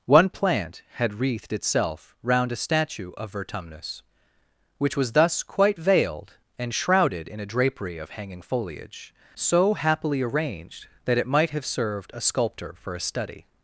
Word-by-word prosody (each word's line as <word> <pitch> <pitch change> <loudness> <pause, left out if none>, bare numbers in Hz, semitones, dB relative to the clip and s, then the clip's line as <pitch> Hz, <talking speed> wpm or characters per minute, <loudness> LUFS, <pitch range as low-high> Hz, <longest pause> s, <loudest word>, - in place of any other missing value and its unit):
One 155 +8 +9
plant 110 - -1
had 115 -3 -2
wreathed 125 -4 -2
itself 105 - -1
round 125 +1 +2
a - - -2
statue 155 - -1
of 110 -2 -8
Vertumnus, 95 -5 -8 0.8
which 140 0 0
was 130 -4 +1
thus 165 +6 +5
quite 200 -2 +3
veiled 165 - +2 0.2
and 120 -1 -5
shrouded 170 - +3
in 105 +3 -9
a - - -6
drapery 115 -5 -1
of 80 - -10
hanging 95 -4 -10
foliage, 95 - -6 0.2
so 185 +4 +4
happily 155 -5 +1
arranged 130 - -4 0.2
that 125 -1 +3
it 120 - +1
might 150 +5 +4
have 150 -3 -5
served 105 -8 -3
a - - -9
sculptor - - 0
for - - -8
a - - -7
study. - - -4
125 Hz, 160 wpm, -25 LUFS, 105-155 Hz, 0.8 s, One